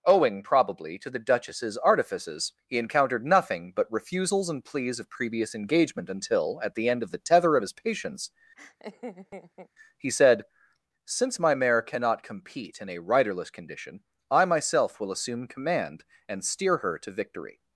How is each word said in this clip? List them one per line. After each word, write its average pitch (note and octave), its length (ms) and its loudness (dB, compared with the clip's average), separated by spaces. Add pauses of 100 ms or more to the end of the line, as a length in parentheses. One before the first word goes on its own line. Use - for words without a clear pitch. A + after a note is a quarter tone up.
Owing, C#3+ 360 4
probably, F#2+ 560 0
to - 140 -12
the B2+ 80 -6
Duchess's A#2 580 -2
artifices, G#2+ 760 0 (120)
he B2 140 -2
encountered A#2+ 460 0
nothing F#2 460 2
but - 200 -2
refusals F#3 580 -2
and C#3+ 160 -6
pleas B2 340 -6
of A2 120 -14
previous A2+ 420 -4
engagement A2 560 0
until, F#2+ 540 -2
at G#2 100 -6
the A2+ 160 0
end B2 140 0
of F#2 80 -8
the F2+ 80 -8
tether E3+ 360 4
of A#2+ 80 2
his F#2+ 120 -8
patience, - 580 -8 (1700)
he C3+ 100 -6
said: A#2+ 360 6 (600)
"Since - 320 -4
my D#3+ 160 4
mare B2 300 4
cannot A#2+ 400 -2
compete G2+ 580 -14
in G2 80 -10
a F2 80 -8
riderless F#2+ 540 0
condition, - 500 -16 (300)
I E3 140 6
myself D#3 540 0
will G2 120 -6
assume A#2+ 340 -8
command B2+ 600 -6 (220)
and G2 160 -8
steer F#3 340 0
her E2+ 200 -4
to - 140 -12
victory!" F2 500 -8 (140)